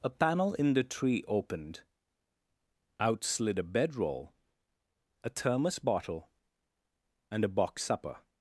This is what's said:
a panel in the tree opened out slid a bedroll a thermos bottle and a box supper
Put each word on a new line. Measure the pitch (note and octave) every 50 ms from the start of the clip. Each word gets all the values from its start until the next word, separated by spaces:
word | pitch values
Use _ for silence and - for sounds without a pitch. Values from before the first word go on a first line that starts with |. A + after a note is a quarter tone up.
| -
a | C3
panel | - _ E3 D#3+ E3 F3+ F#3+ G3+ G3
in | - D3 D3 C3+
the | C3 B2+
tree | C3 - - C#3 C3 B2 F#2 -
opened | - G#2+ G#2 F#2 _ - E2 D2+ D#2 E2 - - _ _ _ _ _ _ _ _ _ _ _ _ _ _ _ _ _ _ _ _ _ _ -
out | G#2+ A2+ A2+ G#2+ -
slid | - - - A#2 G#2+ G2 F#2
a | F2+
bedroll | E2+ F#2 A#2 C3+ D#3+ C#3+ B2 F#2 D2+ C2+ B1+ - - _ _ _ _ _ _ _ _ _ _ _ _ _ _ _ _ _ _ -
a | -
thermos | - - - C3 B2 C3 D3 F3+ - -
bottle | - A#2+ G#2 F2+ - - E2+ D#2+ - _ _ _ _ _ _ _ _ _ _ _ _ _ _ _ _ _ _ _ _ _
and | G#2+ G#2+ A2
a | G2
box | F#2+ G#2 F#2 - _ -
supper | - - A2+ - - C#2+ B1+ - _ _ _ _